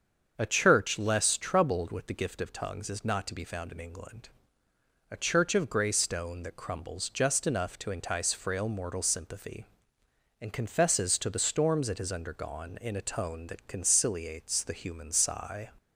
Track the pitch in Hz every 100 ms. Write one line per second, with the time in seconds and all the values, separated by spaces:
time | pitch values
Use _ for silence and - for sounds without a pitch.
0 | _ _ _ - 110 - 196 127 - -
1 | 104 107 - - - 185 160 90 85 92
2 | - 95 92 - - - 98 95 104 101
3 | 110 101 - - 82 87 87 85 85 87
4 | - 113 - - _ _ _ _ _ _
5 | _ 107 - 170 170 202 147 107 104 104
6 | - 87 85 87 85 - - - - 87
7 | - - 135 - 170 113 90 - - 90
8 | - 87 - - - 92 110 101 90 92
9 | - 90 90 98 - - - _ _ _
10 | _ _ _ _ 110 - 110 - 139 -
11 | 90 - 110 98 - - 156 156 117 98
12 | 92 90 80 78 73 73 85 - 113 98
13 | - - 87 82 85 - - 95 92 -
14 | 127 90 82 80 - - - - - 82
15 | 78 - - 82 90 101 107 - _